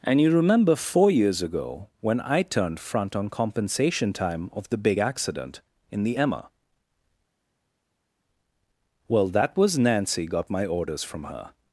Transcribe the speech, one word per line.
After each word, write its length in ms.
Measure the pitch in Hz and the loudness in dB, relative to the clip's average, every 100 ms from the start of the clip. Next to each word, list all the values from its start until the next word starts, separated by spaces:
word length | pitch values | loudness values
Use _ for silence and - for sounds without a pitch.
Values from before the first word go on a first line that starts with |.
And 160 | - 135 | 2 4
you 120 | 156 | 6
remember 440 | 165 170 226 190 | 4 4 4 4
four 360 | 151 - 180 202 | 2 2 4 4
years 320 | 147 101 87 | 6 2 0
ago 460 | 85 82 62 73 101 _ | -4 -4 -6 -10 -14 _
when 220 | 110 117 | -2 -2
I 200 | - 151 | 0 -2
turned 380 | 185 117 90 80 | 0 -2 -2 -4
front 360 | - 117 98 | -4 -4 -2
on 140 | 101 101 | -4 -6
compensation 840 | - 110 110 101 - 147 - 107 | -2 -2 -2 -4 0 -2 0 -4
time 360 | 98 92 82 90 | -2 -4 -4 -6
of 140 | - - | -10 -6
the 80 | 110 | 0
big 220 | 107 98 | 2 2
accident 640 | 110 139 - 76 64 - _ _ _ | 0 -2 -6 -6 -10 -16 _ _ _
in 140 | 104 | -4
the 140 | 107 123 | -2 0
'Emma'? 340 | 143 78 - _ _ _ _ _ _ _ _ _ _ _ _ _ _ _ _ _ _ _ _ _ _ _ _ _ _ | -2 -2 -10 _ _ _ _ _ _ _ _ _ _ _ _ _ _ _ _ _ _ _ _ _ _ _ _ _ _
Well, 220 | 113 95 | 2 2
that 280 | 101 135 - | 2 0 2
was 220 | 202 160 | 2 4
Nancy 480 | 120 107 98 - 82 | 2 2 0 -4 -4
got 240 | 85 - | -4 -4
my 160 | 95 98 | -4 -2
orders 380 | 87 82 73 | -2 -4 -6
from 200 | - 82 | -8 -10
her. 260 | 73 67 - _ _ | -10 -12 -14 _ _